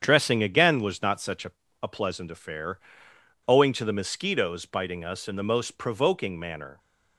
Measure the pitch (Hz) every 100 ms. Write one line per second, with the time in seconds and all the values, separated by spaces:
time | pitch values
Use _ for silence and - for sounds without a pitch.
0 | - 147 - 117 104 95 170 139 101 90
1 | 101 - - 92 85 _ _ _ 98 -
2 | 98 87 85 82 - 78 80 95 - -
3 | - _ _ _ - 131 139 120 107 101
4 | 92 - 190 165 92 85 - 98 92 90
5 | 82 95 - 98 101 120 110 - 127 107
6 | 156 190 101 85 85 78 69 69 _ _
7 | _